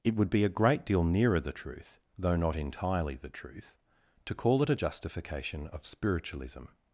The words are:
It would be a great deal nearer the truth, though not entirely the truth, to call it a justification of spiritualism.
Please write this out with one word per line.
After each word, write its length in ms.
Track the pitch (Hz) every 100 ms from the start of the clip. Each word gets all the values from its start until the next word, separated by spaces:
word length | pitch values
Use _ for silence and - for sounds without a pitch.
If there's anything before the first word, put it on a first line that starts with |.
It 120 | 117
would 140 | 110 98
be 140 | 107
a 60 | 101
great 340 | 90 113 147
deal 200 | - 95
nearer 360 | 85 92 120 87
the 120 | 71
truth, 480 | - 69 65 - - _ -
though 180 | 90
not 200 | 87 82
entirely 600 | 78 73 - 92 92 76
the 140 | 67 69
truth, 480 | - - 65 - _ _ _ _ _
to 80 | -
call 300 | - 117 135
it 60 | 143
a 60 |
justification 960 | 143 80 - - - - 73 - 78 76
of 180 | 76 -
spiritualism. 800 | - 107 87 - 73 64 65 60 _ _